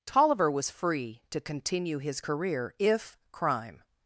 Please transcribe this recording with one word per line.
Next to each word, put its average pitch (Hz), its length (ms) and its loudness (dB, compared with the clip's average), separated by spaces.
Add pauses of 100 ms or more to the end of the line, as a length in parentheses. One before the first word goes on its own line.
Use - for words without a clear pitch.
Tolliver 262 460 4
was 139 180 -2
free 131 600 -4
to 156 100 -6
continue 156 600 -4
his 135 220 -6
career 151 600 -2
if 214 380 0 (140)
crime. 117 520 -4 (220)